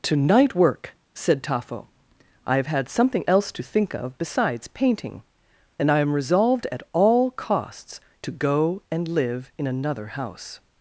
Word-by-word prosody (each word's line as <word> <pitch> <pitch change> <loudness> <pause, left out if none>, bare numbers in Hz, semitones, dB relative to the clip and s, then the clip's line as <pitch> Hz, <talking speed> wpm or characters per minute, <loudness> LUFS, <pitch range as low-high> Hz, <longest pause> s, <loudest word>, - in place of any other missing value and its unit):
"To 155 - +1
night 200 - +5
work!" 175 -2 +2 0.2
said - - 0
Tafo, - - -5 0.6
"I 130 - +2
have 135 -1 +1
had 135 -3 -2
something 245 +1 +1
else 195 +2 +3
to - - -8
think 210 -3 -1
of 125 +1 -7
besides 120 -7 -2
painting, 245 - -2 0.6
and 145 +1 +2
I 150 - +4
am 145 0 +1
resolved 200 - +2
at 125 - -7
all 235 +8 +5
costs - - -5 0.2
to - - -7
go 155 +6 0
and 165 +1 -3
live 130 -5 -2
in 150 - -4
another 130 -4 -4
house." 115 -7 -10
150 Hz, 160 wpm, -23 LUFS, 135-200 Hz, 0.6 s, night